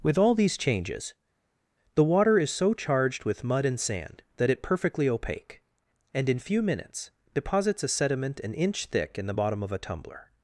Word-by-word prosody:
With 155 Hz, -, +2 dB
all 215 Hz, +5 st, +7 dB
these 210 Hz, -6 st, +3 dB
changes, 115 Hz, -11 st, -2 dB, 0.8 s
the 155 Hz, -, +7 dB
water 205 Hz, +7 st, +6 dB
is 150 Hz, -, 0 dB
so 195 Hz, +4 st, +2 dB
charged 130 Hz, -10 st, 0 dB
with 105 Hz, -1 st, -3 dB
mud 130 Hz, +3 st, 0 dB
and 130 Hz, -3 st, 0 dB
sand 105 Hz, -6 st, -4 dB
that 120 Hz, +1 st, +2 dB
it 130 Hz, -, +2 dB
perfectly 180 Hz, -6 st, 0 dB
opaque, 115 Hz, -2 st, -6 dB, 0.5 s
and 135 Hz, 0 st, -1 dB
in 125 Hz, -1 st, +2 dB
few 210 Hz, -, -1 dB
minutes 215 Hz, -, -4 dB, 0.2 s
deposits 200 Hz, -2 st, 0 dB
a -, -, 0 dB
sediment 140 Hz, 0 st, 0 dB
an 110 Hz, -, -7 dB
inch 185 Hz, +6 st, -1 dB
thick -, -, -3 dB
in 100 Hz, -, -6 dB
the 100 Hz, -, -3 dB
bottom 105 Hz, 0 st, -1 dB
of 100 Hz, -, -6 dB
a 95 Hz, -, -3 dB
tumbler. -, -, -11 dB
140 Hz, 190 wpm, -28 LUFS, 120-190 Hz, 0.8 s, all